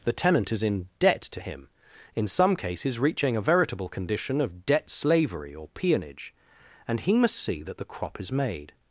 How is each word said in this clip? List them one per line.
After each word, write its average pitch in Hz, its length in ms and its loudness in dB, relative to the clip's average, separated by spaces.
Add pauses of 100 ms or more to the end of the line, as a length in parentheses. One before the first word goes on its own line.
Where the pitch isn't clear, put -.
The 113 100 0
tenant 170 380 2
is 104 120 0
in 101 240 0 (100)
debt - 240 4
to - 180 -8
him 73 280 -10 (480)
(in 107 120 0
some 185 280 4
cases 107 420 -4
reaching 131 400 2
a 107 40 0
veritable 113 460 2
condition 101 540 -2
of 90 240 -4
debt 147 240 2
slavery 101 640 0
or 78 220 -12
peonage) 92 580 -2 (540)
and 117 120 0
he 190 140 2
must 240 220 4
see 85 260 -4
that 87 160 -10
the - 80 -6
crop - 340 -8
is 95 120 -6
made. 110 420 -2 (160)